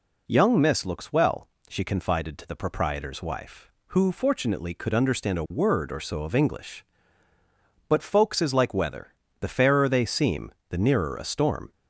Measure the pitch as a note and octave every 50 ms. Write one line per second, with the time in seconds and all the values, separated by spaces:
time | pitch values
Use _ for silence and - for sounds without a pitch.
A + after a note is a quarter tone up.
0 | _ _ _ _ _ - A2 B2 F3 A#3 B3+ F3 C#3 D#3 C3+ - - F#2+ F2 -
1 | - - - D#3+ E3 F#2 - - - _ _ _ _ _ - - F#2 - G#2 F#2
2 | - - F2 E2 D#2 D#2+ D2 - - - D#2+ - - E2+ - - F2 D2+ D2 D2
3 | C#2 C#2 C2+ - - D#2+ C#2+ - - - - - - _ _ _ _ _ - F#3
4 | F#3+ F#3+ F3+ - - C#4 C4+ - - A#2+ G2+ B1+ E2 F2 F2 _ - A2 - A#2
5 | C3 C3 A#2+ - - G#2 F#2 E2+ D#2+ - F2 B2 F#3 A3 E3 F#2+ D2 B1+ C#2 C#2+
6 | - - - D2+ D2+ E2 G2 C3 D3+ A2 B1 - - - - - _ _ _ _
7 | _ _ _ _ _ _ _ _ _ _ _ _ _ _ _ _ _ _ D3+ D#3
8 | - - - G#3 A3 - - - E3+ C#3+ B2+ C3 B2+ A#2 - F#2+ E2+ D2+ C#2+ -
9 | - - _ _ _ _ _ _ - - - - B2+ C3+ C#3+ C#3+ C#3 C3 C3 B2+
10 | A#2+ - - - D3+ A#2+ D#2 A#1+ A1 - - _ _ _ - E2+ G2 C3 C#3+ A2
11 | E2 C#2+ B1 - - - - - D3 D3 E2+ - - - _ _ _